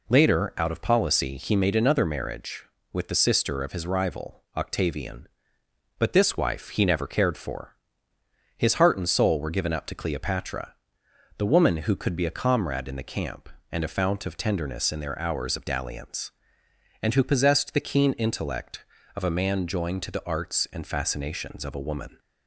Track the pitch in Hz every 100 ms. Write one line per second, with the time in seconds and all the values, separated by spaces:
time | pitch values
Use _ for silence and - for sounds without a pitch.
0 | - 127 151 85 101 - 82 80 - 117
1 | 82 - 67 67 - 101 95 110 120 151
2 | 87 73 57 57 - - - _ _ 92
3 | - 90 - 113 - 69 69 85 82 92
4 | 95 - 50 - _ - - - 90 76
5 | 58 57 - _ _ _ _ _ _ _
6 | - 180 202 - 64 52 - - 95 82
7 | 69 - 92 82 - 50 - _ _ _
8 | _ _ _ _ _ _ 117 - 170 95
9 | 87 - 104 78 78 90 82 80 - -
10 | - 69 - 92 - - - _ _ _
11 | _ _ _ - 104 160 156 80 78 98
12 | - 85 82 - 127 123 82 67 65 67
13 | - - 76 50 - - _ 85 78 -
14 | 95 101 90 - 110 98 73 58 - 78
15 | 73 - 85 73 64 - - 65 64 58
16 | - - - _ _ _ _ _ _ _
17 | 110 135 127 135 139 143 - 147 - 143
18 | 139 - 113 - 73 62 - - _ _
19 | _ - 92 85 95 98 90 90 85 92
20 | - - - 82 85 - - 82 78 76
21 | 73 76 71 - - - 71 71 69 73
22 | 55 - _ _